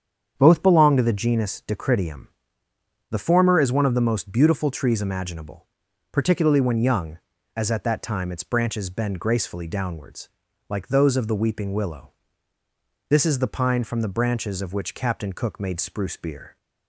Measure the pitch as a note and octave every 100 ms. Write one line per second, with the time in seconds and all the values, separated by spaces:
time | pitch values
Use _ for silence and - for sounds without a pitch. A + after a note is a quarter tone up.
0 | _ _ _ _ C#3+ E3+ F#3+ E3+ D3+ C3+
1 | A#2 G2+ A#2 A#2 G#2 - - G#2+ - A#2
2 | E2+ C#2+ - _ _ _ _ _ _ _
3 | _ A2 - F3+ F3+ F3+ C3 C3 C#3 B2
4 | A#2 A2 - A2+ D#3 D#3 D3 - B2+ A2
5 | G2+ F#2+ F2+ E2+ D2+ - _ _ _ _
6 | _ - D3+ F3 D#3 D3 B2 A#2 B2 A2+
7 | D#2+ D#2+ _ _ _ - A2 A2 A#2+ A2
8 | - G2+ F2+ F2+ - A#2+ A#2 G#2+ F#2+ F#2
9 | G#2+ F2+ A2 A#2 - F2 E2 G2 F#2 E2
10 | C#2 - - _ _ _ _ G2+ - C3+
11 | C#3+ B2+ A2 G#2 A2+ A2 G2 G2 F#2+ D2
12 | C#2 _ _ _ _ _ _ _ _ _
13 | _ D3 E3 C3+ B2+ - B2+ B2 A#2 A#2
14 | A2 G2 A#2+ A#2+ G#2+ F#2+ F#2 G2 F#2 -
15 | B2 - G2+ F2+ A2 - F#2+ F2 - -
16 | F#2+ - E2 C#2+ - _ _ _